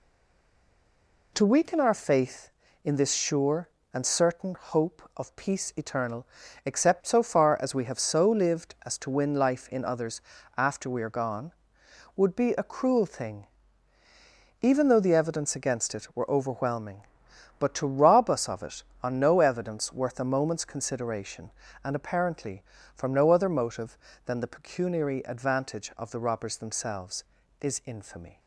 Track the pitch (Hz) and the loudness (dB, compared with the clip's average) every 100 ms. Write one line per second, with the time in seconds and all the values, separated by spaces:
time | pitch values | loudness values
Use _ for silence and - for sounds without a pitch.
0 | _ _ _ _ _ _ _ _ _ _ | _ _ _ _ _ _ _ _ _ _
1 | _ _ _ - 202 277 330 330 262 202 | _ _ _ 0 4 4 2 2 2 0
2 | - 135 127 - - _ _ _ - 143 | 2 2 2 -6 -20 _ _ _ -4 0
3 | 139 - - 147 139 156 170 _ _ 131 | 0 0 0 0 2 0 -6 _ _ -4
4 | 127 - 170 170 190 180 - 160 165 - | -2 2 2 2 -8 -10 0 0 0 -4
5 | - - 131 - - 190 - - - 135 | -18 -12 -12 -8 -4 -4 -4 -10 -6 -4
6 | 123 117 - - - - - - 175 175 | -4 -6 -12 -20 -20 -8 -6 2 2 2
7 | - 233 233 170 151 151 131 135 123 127 | 2 2 4 4 4 2 0 -4 -4 -4
8 | - 156 196 220 175 165 - - - - | -2 2 2 4 2 0 -6 -16 -10 -8
9 | - 135 143 143 131 127 - 131 113 123 | -4 -2 0 2 0 0 -8 -6 -4 -4
10 | 117 - _ - - - 135 - 135 123 | -6 -10 _ -20 -12 -2 -2 -2 -6 -6
11 | 113 127 113 104 156 _ _ _ _ - | -4 -4 -4 -6 -10 _ _ _ _ -20
12 | - - 196 190 247 - - - 262 254 | -14 0 0 2 0 0 -4 -2 2 2
13 | 185 - 113 104 - _ _ _ _ _ | 0 -4 -10 -10 -18 _ _ _ _ _
14 | _ - - _ _ _ 233 277 285 226 | _ -20 -20 _ _ _ 2 4 6 6
15 | 190 160 160 156 147 135 135 117 - 110 | 6 4 2 -4 -6 -4 -2 -2 -4 -8
16 | - - - 143 135 120 127 117 107 98 | -10 -6 0 0 -2 -4 -4 -4 -8 -14
17 | _ _ _ - - _ 139 - 147 135 | _ _ _ -20 -20 _ -4 -2 -4 6
18 | 151 220 220 139 - 92 76 - - - | 8 8 6 -2 -2 -6 -10 -14 -18 -8
19 | 127 131 143 180 147 117 110 107 - - | -4 2 4 6 4 2 -8 -8 -8 -4
20 | 127 - 127 135 156 165 - 143 - 127 | -4 -2 -2 0 0 -4 -6 -6 -6 -6
21 | 120 107 98 - 85 _ - - 135 143 | -4 -6 -8 -14 -18 _ -20 -12 -6 -6
22 | - 175 180 160 107 95 _ - - - | -4 -2 -2 -4 -10 -12 _ -20 -20 -6
23 | 131 135 151 175 190 151 117 - 113 - | 0 4 6 6 4 0 -2 -6 -10 -12
24 | - - - 123 117 - - - 180 170 | -20 -16 -6 -4 -6 -10 -12 -4 -2 -2
25 | 143 131 - 120 135 131 131 107 - - | -2 -4 -6 -6 -2 -2 -4 -10 -12 -12
26 | 113 120 117 113 113 - 113 - 120 101 | -10 -4 -2 -2 -6 -8 -8 -6 -6 -8
27 | 92 - _ _ _ _ 143 127 - 113 | -8 -12 _ _ _ _ -6 -6 -10 -14
28 | - 90 85 - | -14 -16 -16 -20